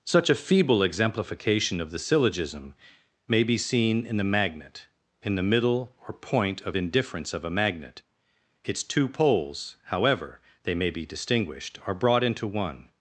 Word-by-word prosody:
Such 170 -2 +4
a 150 - +7
feeble 185 - +4
exemplification 105 +1 0
of 80 -1 -6
the 85 - -6
syllogism 90 - 0 0.5
may 115 0 +4
be 120 0 +2
seen 115 0 +1
in 115 -2 -4
the 100 - 0
magnet. 100 -6 -2 0.4
In 100 -2 -2
the 90 - -1
middle 120 +4 +2
or - - -10
point 100 -7 -1
of - - -5
indifference 90 - -1
of - - -6
a 85 - -5
magnet, 95 -5 -2 0.6
its - - -3
two 140 -3 0
poles, 135 - 0
however - - 0 0.2
they 90 - -1
may 90 0 0
be 80 -2 -8
distinguished, 115 0 -3
are 100 - -2
brought 120 +5 +3
into 115 -2 0
one. 90 - -6
105 Hz, 160 wpm, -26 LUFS, 90-120 Hz, 0.6 s, a